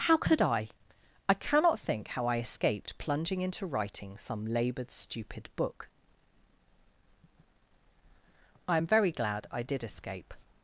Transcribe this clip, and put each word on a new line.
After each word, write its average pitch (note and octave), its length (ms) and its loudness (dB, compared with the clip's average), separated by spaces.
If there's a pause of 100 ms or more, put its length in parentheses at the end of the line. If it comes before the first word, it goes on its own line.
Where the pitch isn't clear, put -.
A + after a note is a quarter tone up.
How D#4+ 120 6
could - 240 2
I? A2+ 260 2 (600)
I F#3+ 60 4
cannot D4+ 440 2
think - 280 -4
how B2+ 180 -4
I A#2+ 140 0
escaped - 580 2
plunging E3 440 -4
into F#3 260 -4
writing G2+ 500 -4
some G#2+ 300 -2
laboured B2 420 -2
stupid - 680 -2
book. - 340 -4 (2750)
I F3 100 2
am E3 100 2
very G#3 260 4
glad G#2+ 400 -4
I B2+ 100 -2
did C3 220 -2
escape. - 480 -4 (320)